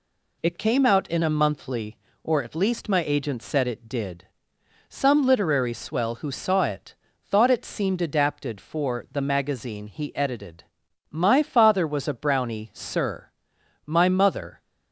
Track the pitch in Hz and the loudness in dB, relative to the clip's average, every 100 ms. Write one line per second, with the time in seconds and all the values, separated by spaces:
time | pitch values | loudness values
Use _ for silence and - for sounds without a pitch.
0 | _ _ _ _ 170 - 220 254 262 196 | _ _ _ _ -4 -2 0 2 4 2
1 | - 165 160 151 151 147 - 123 107 - | 2 -2 0 2 2 0 -4 -4 -6 -10
2 | _ _ - 156 120 160 208 233 - 190 | _ _ -2 -2 -2 -2 -2 -2 -2 -2
3 | 151 147 143 123 - 139 123 113 110 123 | 0 -2 -2 -6 -2 -2 0 -4 -6 -4
4 | 101 87 _ _ _ _ _ _ _ - | -4 -8 _ _ _ _ _ _ _ 0
5 | 269 294 262 254 170 143 123 117 - 147 | 2 4 4 2 2 0 0 -4 -6 -2
6 | 113 117 151 - - 190 135 98 - _ | -2 -4 -8 -6 -2 0 0 -4 -12 _
7 | _ _ _ 202 247 247 - - 196 180 | _ _ _ 4 4 2 -2 -2 -2 0
8 | 165 151 143 - 131 104 - 160 139 120 | 0 2 0 -2 -8 -8 -8 -4 -2 -4
9 | - 143 139 139 139 131 123 104 104 123 | -4 -4 0 -2 -2 -6 -6 -8 -10 -8
10 | 151 - 139 117 95 85 _ _ _ _ | -6 -4 -4 -4 -10 -16 _ _ _ _
11 | _ 151 180 269 294 247 220 202 160 147 | _ 0 2 4 2 4 6 4 0 -2
12 | 143 131 151 135 123 110 110 - - 170 | -4 -4 0 0 -2 -4 -8 -12 -6 -2
13 | 127 90 - _ _ _ _ _ - 165 | -2 -4 -14 _ _ _ _ _ -4 2
14 | 180 185 196 123 85 - _ _ _ | 2 4 2 0 -10 -16 _ _ _